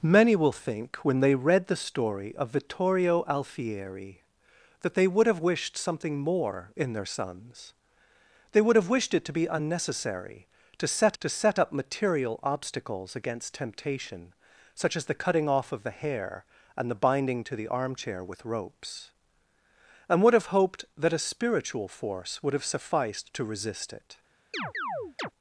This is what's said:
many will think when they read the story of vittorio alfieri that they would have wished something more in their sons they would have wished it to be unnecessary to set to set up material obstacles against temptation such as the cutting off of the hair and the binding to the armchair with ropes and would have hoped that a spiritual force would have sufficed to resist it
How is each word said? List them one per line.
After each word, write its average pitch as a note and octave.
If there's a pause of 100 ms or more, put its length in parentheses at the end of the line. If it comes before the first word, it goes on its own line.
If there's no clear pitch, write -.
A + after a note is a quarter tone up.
many G#3
will D#3
think A2+
when C3
they C#3
read E3+
the F3
story G#2+
of B2+
vittorio F3
alfieri G2 (580)
that -
they F#3
would G3
have F#3+
wished E3+
something D#3
more B2+
in B2+
their G#2
sons G2 (800)
they G#3+
would A3+
have F#3
wished B3
it E3
to D3
be E3
unnecessary C#3 (300)
to D#3
set -
to E3
set G3+
up -
material C#3+
obstacles A#2+
against A#2
temptation A2 (400)
such -
as D#3
the -
cutting D#3+
off C3+
of G#2+
the A#2
hair G2+ (320)
and B2
the G#2+
binding C3
to -
the G#2+
armchair B2
with F2+
ropes - (960)
and F3+
would A#3
have A3+
hoped F#3+ (120)
that D#3+
a D#3+
spiritual C#3
force -
would C#3
have C#3
sufficed -
to B2+
resist G#2
it - (1200)